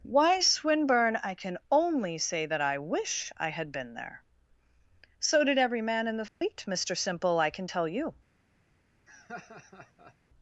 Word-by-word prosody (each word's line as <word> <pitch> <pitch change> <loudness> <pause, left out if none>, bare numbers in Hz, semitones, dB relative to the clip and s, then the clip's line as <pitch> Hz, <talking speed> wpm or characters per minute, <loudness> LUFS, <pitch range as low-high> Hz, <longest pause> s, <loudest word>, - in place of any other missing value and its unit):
"Why, 320 +8 +4
Swinburne, 290 -10 +4
I 195 -2 -6
can 185 -1 -9
only 280 - +2
say 160 0 -1
that 155 0 -2
I 140 -1 0
wish 180 - -3
I 160 - -2
had 160 -1 -7
been 130 -4 -8
there." - - -12 1.0
"So 305 -1 +4
did 280 -2 +3
every 245 -3 +1
man 225 0 -1
in 225 0 -3
the 220 - -5
fleet, 360 - -7
Mister 185 -2 -2
Simple, 175 -1 0
I 155 -1 +2
can 185 +2 -9
tell 175 -2 -3
you." 260 - -5
210 Hz, 150 wpm, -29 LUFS, -, 1.0 s, Why